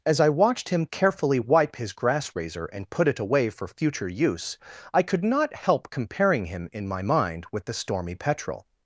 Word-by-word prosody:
As 155 0 +3
I 155 -1 +7
watched 205 - +3
him 170 -4 +1
carefully 155 -9 +2
wipe 150 +6 +4
his 110 -5 -7
grass 125 +7 -1
razor 80 +1 -6
and 100 +1 -11
put 175 -1 +1
it 140 - +2
away 115 +2 +2
for 100 - -9
future 140 - -2
use, 90 - -1 0.4
I 185 - +6
could 190 0 -1
not 285 +7 +2
help 180 -8 0
comparing 145 - +1
him 85 -1 -9
in 105 -3 -8
my 95 -1 -4
mind 85 -3 +1
with 105 - -6
the 115 - -6
Stormy 90 -5 -4
Petrel. 145 +10 -4
135 Hz, 195 wpm, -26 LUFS, 100-165 Hz, 0.4 s, I